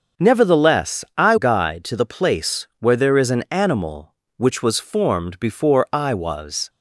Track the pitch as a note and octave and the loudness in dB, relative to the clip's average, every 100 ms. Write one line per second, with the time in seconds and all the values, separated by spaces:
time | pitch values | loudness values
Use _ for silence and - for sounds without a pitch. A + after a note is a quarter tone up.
0 | _ _ F#3 A#3+ G#3 D#3+ D#3+ B2 D2 - | _ _ 2 4 4 6 4 2 -2 -10
1 | - - F#3+ A3+ B2 G#2+ E2 E2 - A2+ | -10 0 2 2 2 0 0 -4 -10 -4
2 | A#2 - F3+ F2+ - - - _ A2+ B2 | -4 -2 -2 -2 -4 -8 -12 _ 0 2
3 | C3+ C#3 B2 A#2+ - F3+ G3+ A#2+ D#2+ D2 | 2 2 2 -2 -2 -2 0 0 -4 -10
4 | D2+ _ _ _ B2 - A#2+ - - G#3+ | -18 _ _ _ -2 0 -2 -2 -4 -2
5 | F#3 F#2 F2 F2+ A2+ - D3+ C3+ - D3 | 0 -2 -4 -6 -8 -2 2 2 0 -2
6 | C#3+ G#2 E2 D2+ D2+ - - _ | -4 -4 -4 -8 -8 -10 -10 _